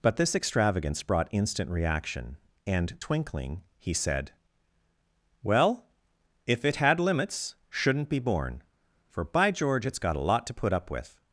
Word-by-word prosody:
But -, -, +4 dB
this 170 Hz, +2 st, +3 dB
extravagance 95 Hz, -, +1 dB
brought 80 Hz, +2 st, +1 dB
instant 105 Hz, -1 st, -1 dB
reaction, 75 Hz, -6 st, -3 dB, 0.3 s
and, 90 Hz, -3 st, -1 dB
twinkling, 85 Hz, -, -4 dB, 0.2 s
he -, -, -4 dB
said: 70 Hz, 0 st, -1 dB, 1.1 s
"Well, 160 Hz, -, +4 dB, 0.6 s
if 120 Hz, +2 st, +1 dB
it 145 Hz, 0 st, +3 dB
had 155 Hz, +3 st, +6 dB
limits, 190 Hz, +2 st, 0 dB
shouldn't 140 Hz, +2 st, +1 dB
be 145 Hz, -, +1 dB
born; 70 Hz, -, -2 dB, 0.5 s
for -, -, -5 dB
by 185 Hz, +5 st, +4 dB
George! 140 Hz, -7 st, 0 dB
it's 135 Hz, -, -3 dB
got 85 Hz, -, -1 dB
a 70 Hz, -, -3 dB
lot 115 Hz, -, +2 dB
to 130 Hz, -, -6 dB
put 105 Hz, -4 st, -1 dB
up 90 Hz, -1 st, -1 dB
with." -, -, -9 dB
110 Hz, 155 wpm, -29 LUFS, -, 1.1 s, had